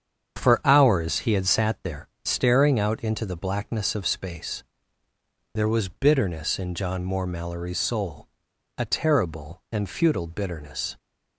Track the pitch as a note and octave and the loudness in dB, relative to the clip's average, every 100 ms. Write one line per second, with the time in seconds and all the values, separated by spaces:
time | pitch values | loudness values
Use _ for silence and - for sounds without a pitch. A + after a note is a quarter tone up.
0 | _ _ _ - B2+ A#2+ - C#3+ C3+ F2+ | _ _ _ 0 4 4 6 6 6 4
1 | E2 - - G2+ F#2+ - A2 - E2+ D2+ | 0 -2 0 0 2 0 0 -2 -6 -8
2 | - _ - - B2 B2 D3 B2 G#2 A2 | -14 _ -6 0 4 6 4 4 2 0
3 | A2 G#2+ G2+ E2+ F#2 G2+ - A2 - G#2+ | -2 -2 -2 -4 -2 -2 -2 -4 -2 -4
4 | - - F#2 E2 - - _ _ _ _ | -4 -6 -8 -8 -10 -12 _ _ _ _
5 | _ _ _ _ _ G#2+ G#2+ A2+ F#2+ - | _ _ _ _ _ -2 0 0 -2 2
6 | C#3 C#3+ G2 D#2+ D#2+ - F2+ E2+ F#2 F2+ | 2 4 0 -2 -6 -4 -4 -2 -2 -2
7 | F#2 F#2+ F#2 F2 E2+ F2 F2 F2+ - A#2 | -2 -2 -2 -4 -4 -4 -4 -4 -2 -2
8 | F#2 C#2+ - _ _ _ _ - A#2+ - | -4 -6 -18 _ _ _ _ -8 -4 0
9 | D#3+ C#3+ F2 D#2 D2+ - _ G#2+ G#2 - | 2 2 2 -4 -10 -14 _ -4 -4 0
10 | E3 G#2+ E2+ E2 G2 D#2+ C#2+ - - - | 0 2 -4 -4 -4 -6 -8 -8 -8 -10
11 | _ _ _ | _ _ _